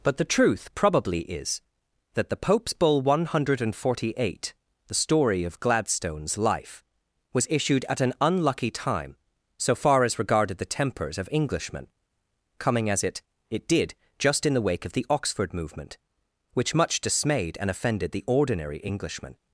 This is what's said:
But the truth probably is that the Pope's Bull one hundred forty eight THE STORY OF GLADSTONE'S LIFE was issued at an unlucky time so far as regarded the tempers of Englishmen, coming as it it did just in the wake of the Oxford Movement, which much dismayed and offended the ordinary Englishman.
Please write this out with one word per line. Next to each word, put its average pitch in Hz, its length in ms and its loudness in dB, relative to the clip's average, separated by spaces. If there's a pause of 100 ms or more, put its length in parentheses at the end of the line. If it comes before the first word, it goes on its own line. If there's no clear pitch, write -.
But - 140 0
the 170 80 0
truth 185 480 2
probably 123 480 2
is 76 400 -8 (540)
that 107 140 -2
the 104 80 -2
Pope's - 360 0
Bull 151 280 4
one 143 240 2
hundred 131 500 0
forty 117 380 -2
eight - 400 -4 (340)
THE 101 80 -8
STORY 117 500 2
OF 85 140 -8
GLADSTONE'S 90 800 -2
LIFE 104 460 -2 (500)
was 123 160 2
issued 143 380 2
at 131 140 -2
an 127 180 2
unlucky 147 520 2
time 76 440 -4 (420)
so - 180 2
far 135 280 4
as 117 160 0
regarded 107 380 2
the 101 80 -4
tempers 85 540 -4
of 92 120 -6
Englishmen, 92 560 -2 (720)
coming 117 320 0
as 101 140 0
it 92 180 -4 (300)
it 110 160 -6
did 131 260 2 (240)
just - 280 0
in 143 100 4
the 123 60 2
wake 92 240 0
of - 80 -8
the 127 140 -2
Oxford - 460 -2
Movement, 78 440 -8 (560)
which 123 220 -2
much 160 240 2
dismayed 113 640 -2
and 98 80 0
offended 95 440 -2
the 98 140 -6
ordinary 107 520 0
Englishman. 85 580 -8 (180)